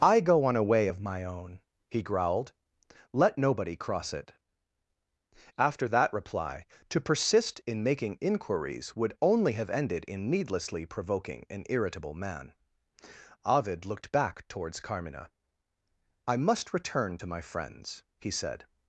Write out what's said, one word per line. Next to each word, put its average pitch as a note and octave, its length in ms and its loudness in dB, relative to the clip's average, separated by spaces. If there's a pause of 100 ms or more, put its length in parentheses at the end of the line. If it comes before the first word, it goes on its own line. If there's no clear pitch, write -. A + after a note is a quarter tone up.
"I G#3 160 8
go E3 260 6
on B2 100 4
a A2+ 80 4
way G#2+ 240 6
of F#2 160 -2
my F#2+ 240 -6
own," F2+ 340 -10 (300)
he A2+ 140 -2
growled. F#2+ 480 0 (600)
"Let E3 240 4
nobody G#2 400 0
cross - 380 -4
it." - 180 -8 (1300)
After C#3 300 2
that A#2+ 260 4
reply, E2 540 -4 (220)
to E3 100 2
persist - 640 2
in A2 160 -2
making A#2+ 380 0
inquiries E2+ 760 -2
would A2 240 -2
only F#3+ 340 4
have G#2 180 -4
ended F#2+ 320 -2
in G2 260 -6
needlessly F#2+ 560 -2
provoking F2+ 640 -6
an G2 180 -10
irritable F2 460 -4
man. E2+ 400 -10 (920)
Ovid G#2 420 2
looked G2+ 260 -8
back C#3 360 0
towards E2 320 -8
Carmina. E2 520 -8 (960)
"I B2 80 2
must F3+ 380 0
return A2+ 440 -2
to F2 120 -10
my E2+ 140 -6
friends," B1+ 600 -8 (160)
he G#2 120 -6
said. C#2+ 340 -6 (240)